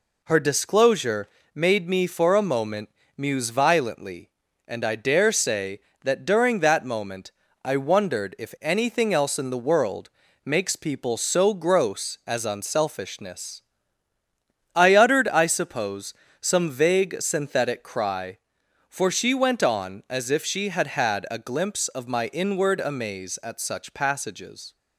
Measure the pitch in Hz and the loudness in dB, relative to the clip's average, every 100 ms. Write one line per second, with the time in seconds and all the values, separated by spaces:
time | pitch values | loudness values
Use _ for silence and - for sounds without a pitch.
0 | _ _ - 160 143 135 - 202 233 202 | _ _ 2 2 4 -2 0 6 6 4
1 | 127 107 101 _ _ 147 175 202 170 185 | -2 -4 -8 _ _ 0 2 2 2 0
2 | 180 - 170 202 202 120 107 107 107 _ | 0 2 2 4 2 -2 -2 -6 -10 _
3 | _ - 139 135 117 120 143 170 120 85 | _ -6 -2 -2 -2 2 4 4 2 -8
4 | 98 87 90 _ _ _ - 117 117 113 | -12 -12 -16 _ _ _ -10 -4 -4 -2
5 | 131 151 220 208 - 107 95 101 _ _ | 2 4 4 2 0 -2 -4 -10 _ _
6 | 131 135 131 208 247 220 156 156 127 110 | -4 -2 2 2 2 2 4 2 0 -6
7 | 98 95 - _ _ _ 131 139 135 190 | -6 -10 -14 _ _ _ -4 -2 2 2
8 | 196 117 98 101 113 - 151 196 240 - | 2 -4 -4 -10 -14 -8 -2 0 0 -2
9 | 220 165 143 - 131 127 120 165 110 92 | 0 2 0 -2 -4 -4 0 2 0 -4
10 | - _ _ _ 135 156 185 - 165 135 | -14 _ _ _ -2 -2 -2 -6 -6 -4
11 | 127 113 - 170 202 196 160 185 117 98 | -4 -4 0 2 2 2 2 2 2 -4
12 | - - - 120 110 104 - 156 151 - | -10 -12 -8 -4 -4 -6 -2 0 0 -4
13 | 95 - 98 87 - - _ _ _ _ | -12 -12 -14 -12 -14 -16 _ _ _ _
14 | _ _ _ _ _ _ _ 170 180 196 | _ _ _ _ _ _ _ 4 8 8
15 | 240 269 247 156 165 - 170 127 101 98 | 8 6 2 2 2 0 -4 -4 -4 -6
16 | 98 - _ _ - 180 170 127 160 185 | -12 -18 _ _ 0 0 0 2 4 4
17 | 190 - - 160 147 135 120 120 - 127 | 0 -4 -4 -4 -2 0 0 -2 -6 -4
18 | 104 92 92 95 _ _ _ _ _ - | -2 -4 -8 -14 _ _ _ _ _ -2
19 | 185 - 240 269 254 247 147 107 95 98 | 0 0 0 2 0 2 2 0 -4 -12
20 | _ 131 120 151 - 190 202 175 143 - | _ -8 -2 -2 -2 -6 -4 -4 -4 0
21 | 117 101 - 113 127 131 202 - - 135 | 0 0 -4 -10 -6 -4 -4 -4 -6 -8
22 | 123 123 113 160 196 190 190 190 143 139 | -4 -4 -2 -2 -2 0 0 0 -4 -4
23 | 110 95 92 - 113 113 - 95 - - | -6 -8 -10 -10 -10 -10 -8 -8 -10 -2
24 | 139 139 - 92 90 104 - _ _ | -2 -2 -8 -12 -16 -16 -20 _ _